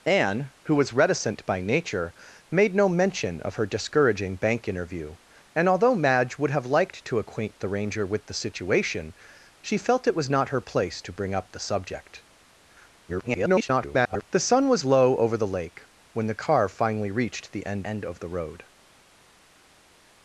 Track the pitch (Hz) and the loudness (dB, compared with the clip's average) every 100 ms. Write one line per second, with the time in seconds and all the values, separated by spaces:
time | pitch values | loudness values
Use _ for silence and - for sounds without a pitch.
0 | 151 190 107 107 143 _ - 147 135 117 | 2 2 2 0 -6 _ 0 2 2 4
1 | 175 175 - 101 - 95 92 147 - 98 | 4 2 -2 -4 -4 -2 0 0 0 -4
2 | 85 - - - _ 165 208 185 202 175 | -4 -8 -20 -20 _ 2 4 4 2 4
3 | 190 - 104 82 - 107 107 110 - 151 | 0 0 -6 -4 -6 -4 -4 -4 0 4
4 | 135 98 95 95 110 117 - 90 85 87 | 4 2 -4 -2 0 0 -2 -6 -6 -8
5 | 76 85 _ - _ 156 180 185 240 226 | -10 -14 _ -20 _ 0 2 4 4 4
6 | 143 127 127 - 147 143 123 151 185 - | 4 4 2 -2 -2 -2 2 2 2 -4
7 | - 117 95 - 110 - 98 101 104 104 | -4 -4 -2 -6 -8 -6 -4 -4 -4 -4
8 | 95 104 - 101 107 - 90 135 - 98 | -2 -4 -4 -8 -8 -6 0 0 2 -6
9 | 80 - - - - _ - 208 - 247 | -10 -16 -20 -20 -20 _ -4 -2 2 2
10 | 247 165 131 135 135 131 - 135 95 - | 2 -2 0 0 2 -2 -2 -2 -2 -6
11 | - 90 98 95 - - - 101 92 - | -12 -8 -4 -4 -6 -12 -4 -4 -6 -14
12 | - - - _ _ _ _ - - _ | -14 -20 -20 _ _ _ _ -20 -20 _
13 | - 90 117 120 175 185 - 131 71 135 | -8 -6 -4 -2 2 2 2 0 2 0
14 | 123 - - 185 - 254 277 226 135 135 | 0 -2 -2 -2 2 2 4 2 4 6
15 | 127 131 113 110 104 92 82 - - _ | 6 4 2 0 -2 -2 -6 -14 -20 _
16 | _ 117 110 110 - 143 98 - 113 107 | _ -4 -4 -4 2 2 2 0 -2 0
17 | 104 101 113 - - 104 95 101 95 107 | -2 -2 -2 -4 -10 -10 -6 -6 -6 -6
18 | 87 87 87 90 78 87 - _ _ _ | -8 -10 -6 -6 -6 -10 -20 _ _ _
19 | _ _ _ _ _ _ _ _ _ _ | _ _ _ _ _ _ _ _ _ _
20 | _ _ | _ _